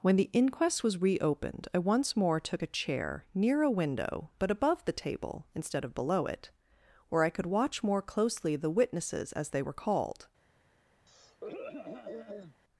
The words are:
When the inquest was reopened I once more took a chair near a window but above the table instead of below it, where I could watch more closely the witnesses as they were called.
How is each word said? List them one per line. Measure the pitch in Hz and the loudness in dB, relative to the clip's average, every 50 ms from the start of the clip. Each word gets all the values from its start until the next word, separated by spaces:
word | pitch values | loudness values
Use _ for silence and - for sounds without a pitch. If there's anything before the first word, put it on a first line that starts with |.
When | - 185 190 | 6 6 6
the | 190 196 - - | 6 4 4 4
inquest | 233 254 269 262 - 330 339 - - | 4 4 4 4 2 2 2 2 2
was | - 226 196 175 | 0 0 0 4
reopened | 180 190 190 - - 156 147 - - - - - - - - | 2 2 4 4 2 2 0 0 -4 -6 -6 -8 -10 -2 -2
I | 180 | 0
once | 170 190 214 254 277 - - | 2 4 2 2 2 2 2
more | 214 196 175 160 156 | 2 2 4 2 0
took | - - - - | 0 -4 -4 -4
a | 165 - | -4 -6
chair | - - - - 139 127 - 73 - 147 - _ - | -4 -6 -2 -2 -2 -2 -2 -4 -6 -8 -10 _ -2
near | 190 202 240 277 294 302 | 2 2 4 4 4 4
a | 285 | 4
window | 226 185 165 147 135 117 - - - - 156 - _ _ | 4 2 2 0 0 -2 -2 -4 -4 -6 -8 -12 _ _
but | 190 190 | 0 0
above | 208 208 - 294 349 - - | 2 2 2 2 2 2 0
the | - | -4
table | - - - 143 - - - - - - - _ _ | -4 -2 -4 -6 -4 -4 -6 -8 -8 -10 -12 _ _
instead | 160 156 - - 143 123 | -10 -8 -4 -4 -4 -4
of | 127 - | -4 -6
below | - 123 143 185 185 135 - | -4 0 0 0 0 0 -2
it, | - - - - _ _ _ _ _ _ _ _ _ - _ _ | -4 -8 -12 -20 _ _ _ _ _ _ _ _ _ -20 _ _
where | 170 160 160 | 2 2 2
I | 170 | 2
could | - - 190 170 | 0 -2 -4 0
watch | 190 208 254 294 - - | 0 0 0 0 -2 -2
more | - 208 202 196 | 0 0 0 0
closely | 190 - - 214 214 240 - - - 160 151 | -2 -2 0 0 0 0 0 -2 -2 -2 0
the | 143 160 156 | 0 0 0
witnesses | 165 220 254 - - 170 - - - - - - | 2 2 2 2 0 -6 -6 -4 -6 -6 -6 -6
as | - - 151 - | -6 -6 -6 -4
they | - 139 | -4 -4
were | 139 143 | -4 -4
called. | 143 - - 208 202 151 95 - - - - _ _ _ _ _ _ _ _ _ _ _ _ _ _ _ _ - - - - - _ _ - 214 285 403 - - - 269 - - - 262 - - 220 226 226 214 202 208 190 160 - _ _ _ _ | -8 -6 -2 0 0 0 0 -4 -6 -12 -16 _ _ _ _ _ _ _ _ _ _ _ _ _ _ _ _ -20 -20 -20 -20 -20 _ _ -12 -12 -10 -10 -12 -12 -12 -12 -12 -12 -14 -14 -12 -12 -14 -14 -14 -14 -14 -16 -16 -18 -20 _ _ _ _